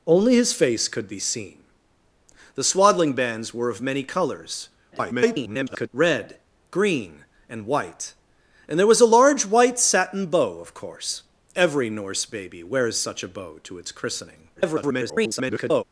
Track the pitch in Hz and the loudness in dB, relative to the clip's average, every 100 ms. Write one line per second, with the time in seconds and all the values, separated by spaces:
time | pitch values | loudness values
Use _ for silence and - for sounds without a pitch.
0 | - 175 226 240 247 - 147 117 - 123 | 4 4 6 6 4 2 2 2 -2 -6
1 | 101 98 - 120 92 76 _ _ _ _ | -8 -8 -6 -6 -10 -18 _ _ _ _
2 | _ _ _ _ - - 131 185 202 180 | _ _ _ _ -14 -4 -2 6 6 6
3 | 160 127 123 113 113 117 120 101 131 139 | 2 0 -2 -4 -8 -6 -6 -4 -6 -6
4 | 127 185 156 92 - - - _ _ - | -4 -2 -2 -4 -10 -12 -14 _ _ -8
5 | 104 120 233 160 107 120 135 - 117 123 | -4 0 0 0 -6 -6 -6 -6 -8 0
6 | 170 131 95 - _ _ _ 170 208 147 | 2 2 -6 -18 _ _ _ -2 0 -2
7 | 92 73 _ _ _ 117 104 139 92 - | -6 -16 _ _ _ -12 -4 -4 -4 -12
8 | - _ _ _ _ _ - 160 208 220 | -16 _ _ _ _ _ -4 2 4 6
9 | 233 226 277 269 208 226 247 247 - 196 | 8 8 6 4 2 4 4 2 2 2
10 | 185 196 185 165 113 85 85 - 95 82 | 0 -4 0 0 0 -4 -16 -14 -14 -12
11 | - - _ _ _ 190 180 143 117 107 | -10 -10 _ _ _ 0 2 2 -2 -6
12 | 98 95 - 107 92 90 87 131 120 104 | -8 -8 -8 -10 -12 -16 -6 -2 0 -2
13 | - - 101 92 87 78 - 90 85 - | -6 -8 -12 -12 -16 -18 -18 -16 -16 -10
14 | 120 - 87 - _ - 180 156 143 127 | -8 -8 -12 -20 _ -6 -2 -2 -2 -4
15 | 117 226 220 - 131 110 123 127 - | -4 -2 -2 -2 -4 -4 -2 -2 0